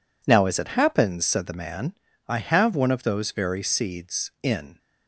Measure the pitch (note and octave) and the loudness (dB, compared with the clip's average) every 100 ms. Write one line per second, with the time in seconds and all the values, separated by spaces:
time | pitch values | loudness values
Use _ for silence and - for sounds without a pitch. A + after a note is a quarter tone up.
0 | _ _ - A2 F#2+ - D#2+ - D4+ - | _ _ 4 6 6 0 -4 0 2 2
1 | G#2 F2 F2 G#2+ F2 F2 E2 E2+ C#3 - | 0 0 -2 -2 -4 -10 -10 -6 -6 -8
2 | _ _ - A#2+ - E3+ A3+ E3 C3 B2+ | _ _ -6 -6 2 2 4 2 0 2
3 | A#2 G#2 G#2+ - F2+ F#2+ G2 - G#2+ F2 | 0 -2 -2 -2 -2 -2 -2 -2 -2 -6
4 | F2 - - _ C#3 G2 D2 E2+ _ _ | -8 -8 -8 _ -2 -2 -6 -20 _ _